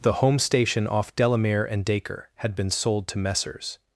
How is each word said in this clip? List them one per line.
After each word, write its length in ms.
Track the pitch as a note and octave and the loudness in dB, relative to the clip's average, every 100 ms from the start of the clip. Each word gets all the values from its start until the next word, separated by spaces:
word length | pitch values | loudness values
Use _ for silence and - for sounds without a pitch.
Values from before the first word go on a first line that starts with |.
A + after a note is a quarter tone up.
The 100 | A#2 | 2
"home 260 | G2+ C3 C#3 | 4 4 4
station" 480 | - C3 A#2 A#2 G#2 | 2 2 2 0 0
off 280 | G#2+ G#2 | -2 -2
Delamere 480 | - A#2+ A#2+ A2 G#2 | 0 2 4 2 0
and 220 | A2 G#2 | 0 -2
Dacre 440 | G2 G#2 - F#2 - _ | 0 -2 -4 -14 -14 _
had 180 | A2+ | -6
been 160 | F#2+ F#2+ | -2 -4
sold 360 | - A#2 G#2 F#2+ | -2 0 -2 -4
to 100 | G2+ | -4
Messrs. 580 | F#2+ G#2 - - - - _ | -2 -2 -6 -10 -14 -14 _